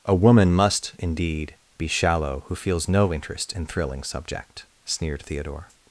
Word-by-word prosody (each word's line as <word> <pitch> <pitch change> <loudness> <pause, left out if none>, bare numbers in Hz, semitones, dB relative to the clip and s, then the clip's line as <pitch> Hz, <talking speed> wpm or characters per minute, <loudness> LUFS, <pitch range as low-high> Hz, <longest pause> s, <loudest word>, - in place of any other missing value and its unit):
"A 100 - +4
woman 105 -2 +8
must, 100 +2 +3
indeed, 80 -3 -4 0.2
be 80 - -5
shallow 75 -4 0
who 90 - -6
feels 90 -3 -2
no 100 -1 +3
interest 75 - -6
in 80 - -7
thrilling 70 -4 -5
subject," - - -9 0.2
sneered 75 +1 -4
Theodore. 75 -3 -9
85 Hz, 150 wpm, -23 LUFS, 75-95 Hz, 0.2 s, woman